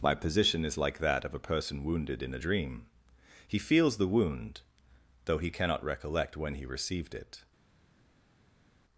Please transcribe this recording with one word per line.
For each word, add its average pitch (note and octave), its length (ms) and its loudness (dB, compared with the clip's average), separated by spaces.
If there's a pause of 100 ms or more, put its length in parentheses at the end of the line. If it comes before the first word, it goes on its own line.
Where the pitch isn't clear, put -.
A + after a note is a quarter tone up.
My C#2+ 140 4
position E2 500 2
is D2+ 140 -4
like D2 180 0
that C#2+ 280 2
of C#2+ 100 -8
a C#2+ 40 -6
person D2 440 -2
wounded D2 400 -2
in C2 100 -6
a B1+ 60 -8
dream; C#2+ 480 -2 (600)
he G#2+ 100 -2
feels D3+ 400 4
the G2+ 100 4
wound, F#2+ 540 0 (640)
though D#2+ 140 2
he E2+ 100 -2
cannot E2+ 340 0
recollect D2+ 540 -2
when D2+ 200 -4
he C#2 100 -8
received D#2 480 -6
it. - 320 -14 (1500)